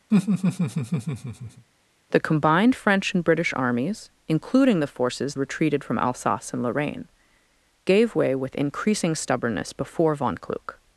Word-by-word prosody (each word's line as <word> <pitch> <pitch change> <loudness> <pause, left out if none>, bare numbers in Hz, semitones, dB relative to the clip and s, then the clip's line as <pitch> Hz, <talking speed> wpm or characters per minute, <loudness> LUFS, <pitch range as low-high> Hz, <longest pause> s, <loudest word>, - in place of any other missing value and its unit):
The - - +5
combined 160 - +4
French 195 -3 +2
and 180 - +2
British 165 +1 +2
armies, 130 - -2 0.2
including 225 - +3
the 145 - 0
forces 125 +2 -3
retreated 145 +1 -1
from - - -3
Alsace 125 0 -2
and - - -4
Lorraine, - - -3 0.8
gave 215 +4 +4
way 130 - +2
with 130 0 -5
increasing 175 +4 0
stubbornness 120 -5 -2
before 155 +3 0
von 125 -5 -2
Kluck. - - -10
155 Hz, 120 wpm, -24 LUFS, 135-190 Hz, 0.8 s, The